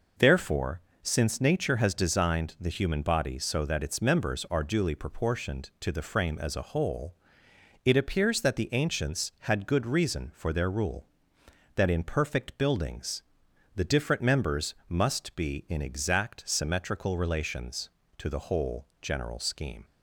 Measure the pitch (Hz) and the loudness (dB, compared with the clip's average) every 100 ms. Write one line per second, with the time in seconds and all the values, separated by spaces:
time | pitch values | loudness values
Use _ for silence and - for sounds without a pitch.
0 | _ _ 127 170 - 73 65 80 _ _ | _ _ 6 6 2 -2 -2 -6 _ _
1 | - - 113 - 135 185 - 120 107 - | -2 2 2 4 2 2 0 2 2 2
2 | 87 95 85 82 80 - 87 - 92 76 | 2 4 4 2 -2 -4 -6 0 0 0
3 | 76 82 73 65 - 80 73 76 73 - | 2 0 0 -6 -4 -2 0 -2 -2 0
4 | 113 175 73 65 - 85 78 110 90 76 | 2 2 2 -4 -2 -2 0 0 0 -2
5 | 78 - 117 120 - 67 - _ - 80 | -6 -4 -2 -2 -4 -8 -10 _ -4 -4
6 | - 110 87 - 76 69 - 147 131 60 | -2 0 0 -2 -4 -6 -6 -4 -4 -4
7 | 78 - _ _ - - - _ 127 131 | -10 -14 _ _ -20 -20 -20 _ 4 4
8 | 139 196 214 226 135 123 - 120 160 - | 2 0 2 2 0 0 -2 0 0 -2
9 | 71 - - _ - 107 101 143 117 156 | -4 -4 -6 _ 0 0 2 0 2 0
10 | 160 71 65 - 82 80 92 104 98 62 | 0 -2 -8 -4 -2 0 0 0 -2 -4
11 | - _ _ _ - _ _ - 92 85 | -14 _ _ _ -20 _ _ 2 4 4
12 | 82 - 147 135 - - 139 117 69 62 | 2 0 0 -2 -4 -2 0 2 -2 -6
13 | - - _ _ _ _ _ - 90 147 | -8 -10 _ _ _ _ _ -4 2 2
14 | - 151 123 135 82 73 - - _ 87 | 2 2 4 4 2 0 -4 -10 _ 2
15 | 117 - - - 76 69 - 80 69 67 | 2 0 -8 -4 -4 -4 -4 -4 -4 -4
16 | 73 90 113 - - - 76 90 - 104 | 0 0 0 -12 -4 -2 0 -2 -2 -4
17 | 101 87 85 80 76 69 60 - - _ | -2 0 0 0 -2 -8 -8 -10 -12 _
18 | _ - - 71 - 87 67 60 - _ | _ -8 -6 -6 -2 -2 -2 -6 -12 _
19 | - 71 58 58 - - 73 58 53 _ | -6 -4 -4 -6 -6 -6 -10 -10 -20 _